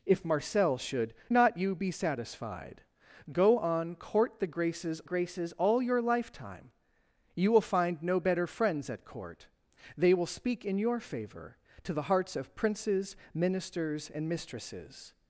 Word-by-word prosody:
If 190 -1 +3
Marcel 160 - +2
should, 115 -3 -3 0.2
not 240 -6 +6
you 190 +1 0
be 185 +1 -2
satisfied. 150 - -5 0.5
Go 215 +7 +6
on, 165 -1 -1
court 220 +5 0
the 195 - 0
Graces 170 0 -3
Graces 175 -1 -3
all 215 +8 +4
your 245 0 +2
lifetime; 240 0 -3 0.6
you 195 +6 +3
will 225 -2 +8
find 175 -4 0
no 180 +1 +1
better 175 -1 +2
friends 170 - -1
at - - -8
court: - - -13 0.5
they 180 +1 +7
will 175 -2 +1
speak 245 +5 -4
in 195 -1 -1
your 235 +3 +1
favor, 115 - -11 0.3
to - - -4
the 150 -1 -2
hearts 185 +1 +1
of 135 - -7
princes, 205 -3 -1 0.2
ministers, 170 -3 -2
and 155 +1 -5
mistresses. 165 -1 -8
180 Hz, 150 wpm, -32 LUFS, 165-205 Hz, 0.6 s, will